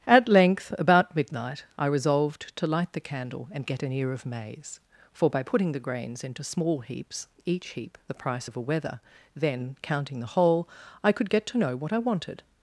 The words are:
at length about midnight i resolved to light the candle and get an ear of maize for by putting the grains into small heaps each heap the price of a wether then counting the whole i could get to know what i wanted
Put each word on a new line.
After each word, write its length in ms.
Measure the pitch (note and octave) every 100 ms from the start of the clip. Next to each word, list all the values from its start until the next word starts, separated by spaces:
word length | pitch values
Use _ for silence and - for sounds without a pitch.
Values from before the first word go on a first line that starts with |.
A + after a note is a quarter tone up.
| -
at 200 | B3 A#3+
length 460 | G3+ F3+ F#3+ - -
about 360 | E3+ F3+ F3
midnight 500 | D#3+ - A#2 A#2+ C#3+ - -
i 80 |
resolved 680 | C#3+ C#3+ D3 C#3+ D3 D3+ -
to 100 | -
light 280 | E3 D#3 F3
the 140 | E3+ -
candle 400 | C#3 B2+ C3 B2+
and 160 | D3 B2+
get 160 | C3
an 80 | C#3
ear 200 | C3 C3
of 140 | C3
maize 540 | C3 A#2+ G#2+ D3+ - - _ _ _
for 160 | - D#3
by 140 | C#3
putting 300 | C3 A#3+ F3+
the 60 | C#3
grains 440 | B2+ B2 A#2+ A#2+
into 200 | C3+ B2+
small 360 | D3 - E3 D3+
heaps 480 | A#2 - - - - _
each 320 | - F3+ - -
heap 220 | A2+ - -
the 80 |
price 340 | - C#3 B2 -
of 80 |
a 60 | B2
wether 400 | A#2+ D#3 C#3+ B2 _ - _
then 400 | - D3+ B2 B2+ C3+
counting 400 | - D3 C#3 B2+
the 120 | A#2
whole 360 | - F3 E3 E3+ - - -
i 80 | G#3
could 180 | G3+ G#3
get 180 | G#3+ -
to 120 | A#3+
know 160 | D3+
what 160 | B2+ D#3
i 80 | A3
wanted 460 | A#3+ F#3+ - - _ _